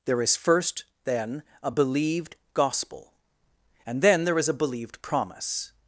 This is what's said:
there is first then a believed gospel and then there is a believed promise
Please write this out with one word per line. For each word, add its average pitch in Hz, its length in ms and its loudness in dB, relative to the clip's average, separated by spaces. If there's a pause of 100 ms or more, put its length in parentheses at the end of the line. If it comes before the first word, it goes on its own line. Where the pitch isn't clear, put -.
there 123 160 0
is 117 140 2
first - 500 0 (200)
then 123 380 -4 (180)
a 139 100 -6
believed 151 680 0 (160)
gospel - 600 -2 (720)
and 123 160 -4
then 175 240 6
there 170 140 2
is 147 100 0
a 156 40 0
believed 123 480 -4
promise - 720 -4 (140)